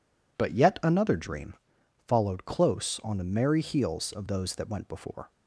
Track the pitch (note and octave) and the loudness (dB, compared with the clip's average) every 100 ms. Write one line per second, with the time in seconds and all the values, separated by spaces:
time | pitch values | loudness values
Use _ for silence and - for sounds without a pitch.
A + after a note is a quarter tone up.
0 | _ _ _ - G2 F#2 E3 - E3 F3 | _ _ _ -2 -2 6 4 6 2 2
1 | G#3+ F2+ - D2+ - - _ _ _ _ | 2 0 -2 -10 -10 -16 _ _ _ _
2 | - A#2+ G2+ F#2 - - F3 A2 - - | 0 2 2 -2 -6 2 2 2 -4 -6
3 | A2 G2+ F2+ G#2 C3+ D#3 D3+ D3+ G2 D#2+ | -4 -4 0 0 2 2 0 0 0 -2
4 | - F#2+ G2+ G2 F#2 - F2+ G2+ - - | -6 -8 -4 -2 -2 -6 -6 -6 -8 -10
5 | - - - _ | -10 -12 -14 _